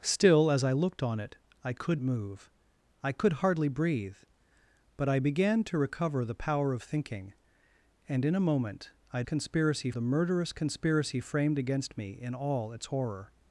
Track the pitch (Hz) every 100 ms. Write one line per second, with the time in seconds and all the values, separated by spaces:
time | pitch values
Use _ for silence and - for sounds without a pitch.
0 | - - 196 156 156 139 131 135 180 -
1 | 123 110 104 - _ _ 127 120 - 160
2 | 127 123 101 98 - _ _ _ _ _
3 | 135 - 214 151 190 165 147 131 170 135
4 | 98 98 _ _ _ _ _ _ _ -
5 | 139 139 139 143 196 226 214 165 139 -
6 | 170 139 117 113 - 147 139 127 - 151
7 | - 104 95 - _ _ _ _ _ _
8 | - 135 139 185 175 143 113 - - _
9 | _ 123 120 151 - 165 156 143 127 117
10 | 117 143 175 180 165 - 151 - 165 156
11 | 143 127 - 147 147 143 127 135 135 -
12 | 101 117 123 127 143 135 110 117 - 135
13 | 123 98 98 _ _